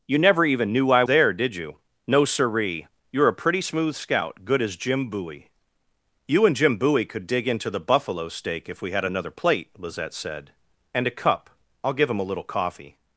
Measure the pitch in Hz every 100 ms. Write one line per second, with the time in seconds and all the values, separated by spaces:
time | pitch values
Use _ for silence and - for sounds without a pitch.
0 | - 147 180 170 160 127 104 120 135 123
1 | 123 147 131 92 123 92 78 - _ _
2 | - 139 143 - 123 110 104 82 76 _
3 | _ 131 135 98 160 185 175 160 160 -
4 | - 123 82 - 95 135 110 90 123 131
5 | 127 101 85 73 _ _ _ _ _ _
6 | _ _ - 160 214 120 147 104 135 139
7 | 98 110 90 123 117 113 117 95 80 139
8 | - 90 82 - - 82 - 87 92 98
9 | 92 92 80 - 175 117 - - 85 82
10 | 80 - 85 76 73 _ _ _ _ 127
11 | 123 - 165 95 _ _ _ _ 127 139
12 | 139 107 95 90 - 104 90 - 73 _
13 | _